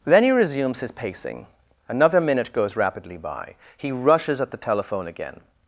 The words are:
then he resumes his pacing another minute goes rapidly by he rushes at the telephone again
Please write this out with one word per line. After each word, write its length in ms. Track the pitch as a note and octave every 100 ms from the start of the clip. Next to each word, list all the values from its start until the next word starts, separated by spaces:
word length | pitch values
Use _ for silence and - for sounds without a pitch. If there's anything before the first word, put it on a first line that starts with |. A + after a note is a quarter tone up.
then 180 | - F#3
he 80 | B3+
resumes 500 | C4 F#3 C#3 C3+ B2
his 100 | B2
pacing 580 | - G#2+ F2+ - A#1+ A#1+ _ _ _ -
another 320 | A#2+ D#3+ F3+
minute 320 | D#3 C3 A2+
goes 240 | - G#2 G#2+
rapidly 400 | G2 G#2 F2 F2+
by 380 | E2 C2+ - - - _
he 140 | C#3+
rushes 500 | B2+ C3 D#3+ D#3 C3+
at 100 | C3
the 60 | A2+
telephone 500 | A#2+ G#2 - G2 E2+
again 340 | E2+ D2 - _ _